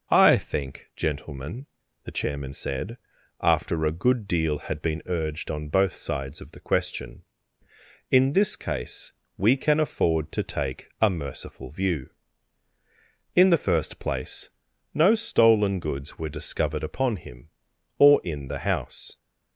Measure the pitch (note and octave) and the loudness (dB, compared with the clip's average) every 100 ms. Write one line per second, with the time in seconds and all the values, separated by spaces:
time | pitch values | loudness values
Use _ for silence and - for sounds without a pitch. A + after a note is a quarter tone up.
0 | _ F3 F#3 A#2+ - D2 C2+ - - - | _ 4 6 4 2 -4 -4 -12 -20 -2
1 | D#2+ D2 - C#2 C#2 A2+ C#3 _ _ _ | -2 -2 -6 -8 -6 -8 -12 _ _ _
2 | - - D2+ C#2+ C#2 C#2+ C#2+ C2+ F#2 A#2+ | -10 -6 -4 -4 -6 -6 -6 -4 -6 -10
3 | _ _ _ _ F2 D#2+ - E2 D#2 E2 | _ _ _ _ 2 2 0 0 0 2
4 | B2 B2 G2+ E2+ D#2 D2 - D#2 E2 D#2 | 0 0 0 0 0 -2 -4 -4 -2 -4
5 | - F2 D#2 D2+ - D#2 D2+ F#2+ G2 - | -4 -2 -2 -6 -6 -6 0 0 0 -2
6 | - C#2 C#2 - D2+ - - F#2 - - | -6 -4 -6 -10 -14 -16 -2 -2 0 -8
7 | B1 A#1+ _ _ _ _ _ _ - _ | -12 -14 _ _ _ _ _ _ -20 _
8 | _ C3 C3+ D#3+ G#3 - - C2+ B1+ - | _ 2 4 2 0 -2 -4 -4 -4 -10
9 | - _ _ - G2+ C3 - D3+ D3+ - | -12 _ _ 0 2 2 2 0 0 0
10 | F2 D#2+ D2 - - - C#2+ B1+ - _ | 2 2 -2 -4 -4 -2 -4 -6 -16 _
11 | G#2+ F2 C#2 - D2 _ C2 D2 F#2+ D#2 | 0 0 -4 -6 -12 _ -12 -2 0 0
12 | C2 _ _ _ _ _ _ _ _ _ | -6 _ _ _ _ _ _ _ _ _
13 | _ _ _ - F#3+ E3+ - E2 - - | _ _ _ 4 4 4 2 0 0 -6
14 | D#2+ C2+ C2+ - - _ _ _ _ D3 | -4 -4 -6 -10 -12 _ _ _ _ 2
15 | F3 A3+ - - A2+ A2 G2+ F#2+ D2+ C#2 | 2 2 0 6 6 6 2 0 -2 -4
16 | C#2 - D#2 D2 - - D2+ D2 - - | -6 -6 -6 -4 -6 -2 -2 0 -6 -2
17 | C3 G2 C#2+ B1 - _ _ _ _ _ | -2 -2 -8 -14 -18 _ _ _ _ _
18 | C#3+ D3 F2+ D2 C2+ C#2 G2 E2+ B1+ - | 8 8 2 -4 -4 -4 0 -2 -2 -12
19 | - - _ _ _ | -12 -16 _ _ _